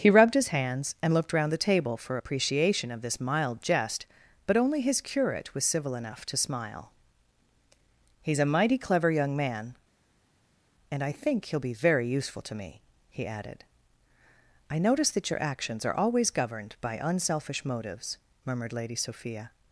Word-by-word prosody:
He 210 - +10
rubbed 220 +3 +10
his 275 -2 +4
hands 135 -2 -1
and 160 0 +4
looked 165 0 +2
round 155 -2 +2
the 160 - -1
table 180 - +3
for 130 +3 -6
appreciation 135 - +1
of 115 - -9
this 120 -1 -3
mild 130 -2 -1
jest, - - 0 0.4
but 195 +3 +4
only 275 +5 +3
his 270 0 +2
curate 270 -2 -2
was 135 0 0
civil 140 -7 +1
enough 110 -2 -10
to - - -5
smile. - - -2 1.3
"He's 150 -2 0
a 145 - +5
mighty 210 - +4
clever 175 -7 +3
young 140 -3 +1
man, 125 -4 -3 1.1
and 140 -1 -3
I 140 - -2
think 265 - -1
he'll 155 -6 -3
be 125 -2 -5
very 135 -2 +3
useful 135 +1 -3
to 110 - -9
me," 100 -3 -12 0.3
he - - -7
added. 105 -2 -10 1.0
"I 155 - -3
notice 260 - +4
that 205 - -2
your 165 - -2
actions 120 -6 -4
are - - 0
always 230 +4 +3
governed 110 -4 -4
by 120 -2 -5
unselfish 160 -2 -1
motives," 115 -5 -6 0.3
murmured 120 -3 -5
Lady 115 0 -6
Sophia. 115 -1 -6
145 Hz, 165 wpm, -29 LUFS, 120-180 Hz, 1.3 s, He